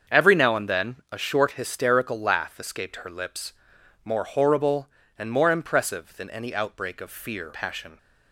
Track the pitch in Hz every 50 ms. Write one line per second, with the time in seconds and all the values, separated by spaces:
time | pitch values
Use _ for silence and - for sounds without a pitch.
0 | _ _ 123 147 156 196 202 165 135 120 113 107 104 101 95 90 95 117 127 139
1 | _ _ - 101 - - - 139 139 139 - - 120 - - - 135 123 123 127
2 | 127 - 123 110 107 104 92 85 78 - - - 95 - - - 95 90 - -
3 | - 90 85 90 90 87 _ - - - _ _ _ _ _ _ _ - _ _
4 | _ 107 110 107 95 - - 139 139 143 151 143 147 143 143 143 135 _ _ _
5 | _ _ _ - 107 113 117 135 156 170 165 165 147 - - 135 - - 101 87
6 | 82 - - - 92 - - 113 117 120 80 101 107 101 _ - 98 90 90 -
7 | 92 87 - - - 117 110 95 82 78 - - - 92 87 - - 85 80 _
8 | _ _ _ _ _ _